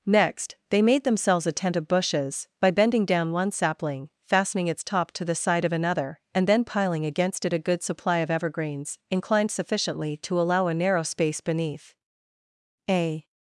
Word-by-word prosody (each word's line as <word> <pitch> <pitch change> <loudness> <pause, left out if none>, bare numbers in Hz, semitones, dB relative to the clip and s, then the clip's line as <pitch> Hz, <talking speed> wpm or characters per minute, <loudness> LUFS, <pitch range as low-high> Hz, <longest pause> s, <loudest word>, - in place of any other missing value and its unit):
Next, 205 0 +3
they 205 0 +4
made 255 +6 +5
themselves 195 - +2
a 165 - +1
tent 180 +3 -2
of 165 -3 -2
bushes, 160 -7 0
by 190 -1 +5
bending 215 +3 +4
down 170 -3 +1
one 185 +4 0
sapling, 155 -6 -3
fastening 190 -2 +1
its 165 - -3
top 175 -4 -1
to 180 - -6
the 170 -1 -1
side 175 0 +1
of 170 - 0
another, 165 -3 -2
and 185 0 +2
then 220 +4 +5
piling 185 -8 -1
against 180 +6 -1
it 175 - -1
a 170 - +1
good 175 +1 -1
supply 180 0 -1
of 165 0 -1
evergreens, 160 -2 -4
inclined 210 +3 +1
sufficiently 165 -6 -2
to 175 +3 -1
allow 180 +2 +2
a 170 - 0
narrow 175 +1 +1
space 155 0 -1
beneath. 160 -3 -4 1.0
A 165 -4 0
175 Hz, 180 wpm, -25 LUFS, 160-190 Hz, 1.0 s, made